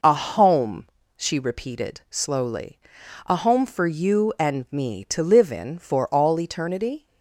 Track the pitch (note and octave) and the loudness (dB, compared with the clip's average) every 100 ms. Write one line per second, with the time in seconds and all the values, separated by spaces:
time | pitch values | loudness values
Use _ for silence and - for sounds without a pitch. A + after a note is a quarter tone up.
0 | D#3 D3 - - G3 D#3 A2+ F#2+ - _ | 4 2 -2 4 6 6 0 -6 -14 _
1 | _ _ - D3 B2+ - C3 A#2+ A2 - | _ _ -4 -2 -4 -6 -10 -8 -10 -10
2 | _ - - C#3 B2 G#2+ - _ _ - | _ -8 -4 -2 -2 -6 -10 _ _ -20
3 | - - - F3+ A#3 B3 C4 - F3 D#3 | -20 -18 -4 0 2 2 0 -2 -2 0
4 | F#3 G#3 G#3+ - D3+ C3+ B2 C#3+ C3 F#2+ | 2 2 2 0 -2 -2 -6 -4 -4 -6
5 | G2 - D#3+ A3+ F#3 F#2 G#2 E3+ - C#3 | -6 -4 6 6 6 -2 -10 -12 -4 -2
6 | B2+ C#3+ D3+ E3 E3+ - E3 F#3 A3+ D4+ | 0 2 2 0 -4 -6 -6 -4 -6 -6
7 | _ _ | _ _